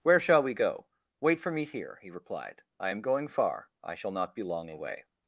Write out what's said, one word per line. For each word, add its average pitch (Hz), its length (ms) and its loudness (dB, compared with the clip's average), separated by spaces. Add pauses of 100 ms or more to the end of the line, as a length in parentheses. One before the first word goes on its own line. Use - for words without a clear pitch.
Where 175 160 8
shall 160 220 6
we 131 120 -2
go?" - 340 -2 (320)
"Wait 165 200 2
for 180 120 -4
me 156 140 -2
here," 95 360 -10
he 95 80 -18
replied. 85 540 -10 (160)
"I 95 100 -2
am 101 140 -2
going 135 260 -2
far. - 440 -2 (120)
I 85 120 -8
shall 98 180 -6
not 92 220 -2
be 110 80 -6
long 85 260 -4
away." 76 360 -10 (220)